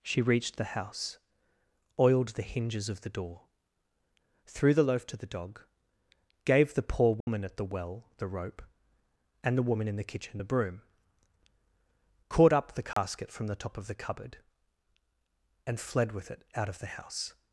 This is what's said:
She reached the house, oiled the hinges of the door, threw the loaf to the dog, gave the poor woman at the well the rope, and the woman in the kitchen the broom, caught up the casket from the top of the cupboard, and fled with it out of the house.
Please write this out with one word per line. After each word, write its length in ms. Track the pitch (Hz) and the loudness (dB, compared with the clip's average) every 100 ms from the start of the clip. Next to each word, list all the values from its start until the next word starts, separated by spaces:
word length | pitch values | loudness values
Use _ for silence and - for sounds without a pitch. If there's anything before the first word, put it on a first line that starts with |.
She 180 | - - | 0 0
reached 360 | 120 120 - - | 4 4 2 -6
the 160 | 110 | -4
house, 460 | 110 98 - - - _ _ _ _ _ _ _ - | -4 -6 -8 -10 -10 _ _ _ _ _ _ _ 4
oiled 300 | 127 131 117 | 6 6 2
the 200 | - 101 | -4 -6
hinges 400 | 127 117 110 104 | -4 -2 -2 -4
of 120 | 98 | -6
the 80 | 110 | -6
door, 320 | 101 87 85 _ _ _ _ _ _ _ _ _ _ | -6 -8 -10 _ _ _ _ _ _ _ _ _ _
threw 280 | - - 143 | -18 2 4
the 100 | 147 | 6
loaf 220 | 139 127 - | 4 2 -4
to 100 | 110 | -12
the 100 | 104 | -10
dog, 340 | 95 90 107 _ _ _ _ _ _ _ _ | -8 -10 -14 _ _ _ _ _ _ _ _
gave 300 | - 135 151 | 4 6 6
the 80 | - | 2
poor 320 | - - 120 | -2 4 4
woman 320 | 110 117 107 | 4 -2 -4
at 120 | 95 - | -4 -6
the 80 | |
well 420 | 98 92 87 101 - _ | -4 -4 -6 -10 -14 _
the 100 | 98 | -8
rope, 360 | 95 90 - - _ _ _ _ _ _ _ | -6 -8 -10 -20 _ _ _ _ _ _ _
and 140 | 131 127 | 0 2
the 120 | 123 | 2
woman 180 | 110 107 | 0 0
in 100 | 101 | -4
the 60 | |
kitchen 360 | 101 - - 98 | -6 -8 -10 -10
the 80 | |
broom, 380 | 101 131 101 92 _ _ _ _ _ _ _ _ _ _ _ _ _ _ _ | -2 0 0 -6 _ _ _ _ _ _ _ _ _ _ _ _ _ _ _
caught 240 | - 160 | 6 8
up 220 | 147 - | 6 0
the 80 | - | -10
casket 480 | - - 92 - 95 | -4 -2 -2 -6 -12
from 160 | - 107 | -6 -6
the 100 | 101 | -4
top 200 | - - | -6 -10
of 100 | 101 | -10
the 80 | |
cupboard, 420 | 101 - - - - _ _ _ _ _ _ _ _ _ _ _ _ - | -8 -8 -8 -10 -16 _ _ _ _ _ _ _ _ _ _ _ _ -8
and 140 | 117 | -8
fled 320 | - 131 113 | -2 0 0
with 180 | 107 - | -2 -10
it 140 | - _ | -16 _
out 140 | - 104 | -6 -6
of 100 | - | -6
the 80 | - | -12
house. 480 | - - - - - _ | -12 -12 -10 -10 -12 _